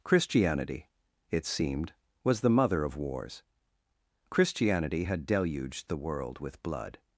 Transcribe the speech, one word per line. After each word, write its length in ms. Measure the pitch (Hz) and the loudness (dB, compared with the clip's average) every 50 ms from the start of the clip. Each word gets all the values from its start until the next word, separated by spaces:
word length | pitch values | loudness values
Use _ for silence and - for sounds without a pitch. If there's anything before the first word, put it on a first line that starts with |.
| _ | _
Christianity, 840 | - 185 180 - - - 127 95 82 78 69 65 - 65 73 - _ _ _ _ _ _ _ _ _ | 4 4 4 4 4 4 4 4 4 2 0 -2 -4 -6 -10 -10 _ _ _ _ _ _ _ _ _
it 160 | - 85 - | -4 -2 -2
seemed, 480 | - - - 82 71 67 71 82 - - _ _ _ _ _ _ | -4 -2 -2 -2 0 0 -2 -4 -6 -8 _ _ _ _ _ _
was 180 | 127 123 107 | 0 0 2
the 80 | - 120 | 4 4
mother 340 | 113 127 131 104 92 80 73 | 4 4 4 4 2 0 0
of 140 | 73 71 | -2 -4
wars. 460 | 73 73 69 65 64 50 - - - _ _ _ _ _ _ _ _ _ _ _ _ _ _ _ _ _ _ | -4 -6 -6 -6 -8 -8 -10 -14 -18 _ _ _ _ _ _ _ _ _ _ _ _ _ _ _ _ _ _
Christianity 720 | - 180 185 180 - - 120 104 95 87 80 69 87 82 | 2 2 2 2 2 0 2 2 4 2 0 0 -2 -2
had 240 | 85 85 95 85 67 | -2 -2 -2 -4 0
deluged 640 | - 104 98 92 85 73 67 65 67 67 - - - | 0 2 2 2 0 -2 -4 -6 -6 -8 -12 -8 -8
the 80 | 87 | -8
world 420 | 73 71 82 76 69 65 62 69 - | -6 -4 -6 -4 -4 -6 -8 -8 -8
with 220 | 69 69 - - - | -10 -10 -10 -8 -8
blood. 360 | 85 78 64 52 50 - - _ _ _ | -6 -6 -6 -8 -10 -14 -18 _ _ _